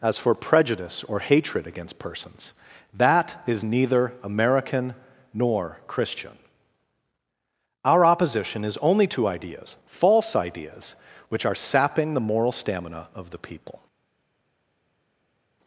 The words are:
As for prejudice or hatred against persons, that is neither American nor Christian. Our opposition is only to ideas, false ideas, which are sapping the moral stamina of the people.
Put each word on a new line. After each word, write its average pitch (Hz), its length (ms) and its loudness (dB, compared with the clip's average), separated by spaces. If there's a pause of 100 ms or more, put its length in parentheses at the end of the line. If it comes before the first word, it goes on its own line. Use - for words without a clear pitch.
As 113 160 0
for 120 160 2
prejudice 117 720 0
or 104 120 -4
hatred 143 480 2
against 85 320 -12
persons, - 540 -14 (400)
that 143 520 2
is 107 180 -2
neither 123 520 2 (100)
American 127 720 0 (380)
nor 104 540 -2
Christian. - 440 -6 (1500)
Our 165 220 6
opposition 127 580 2
is 107 180 -4
only 190 260 4
to 113 200 0
ideas, 87 500 -8 (100)
false - 480 2
ideas, 87 600 -6 (320)
which - 180 -4
are 104 100 0
sapping 151 580 0
the 143 80 0
moral 113 320 0
stamina 85 640 -8
of 87 160 -14
the 87 80 -14
people. - 420 -18 (1900)